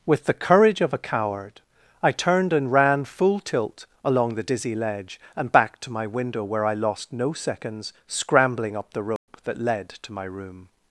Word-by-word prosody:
With 150 -4 +2
the - - +1
courage 200 +2 +6
of 170 -4 +1
a 135 - -3
coward, 100 -1 -4 0.4
I - - +5
turned 180 0 +2
and 135 -5 +1
ran 140 +1 +5
full 190 +10 +1
tilt 110 - -4 0.2
along 125 -4 +2
the 110 0 -5
dizzy 125 -2 -3
ledge 105 -4 -6
and - - -5
back - - +5
to 130 - -10
my 110 -1 -5
window, 120 0 -4
where 105 +1 -2
I 110 - +1
lost 105 +1 -4
no 125 +5 -2
seconds 110 -8 -7
scrambling 120 -5 +2
up 100 0 -9
the 110 - -4
rope 110 +1 -7
that - - -6
led 115 -5 -2
to - - -15
my 100 -2 -8
room. 95 -1 -13
115 Hz, 195 wpm, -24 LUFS, 105-140 Hz, 0.4 s, courage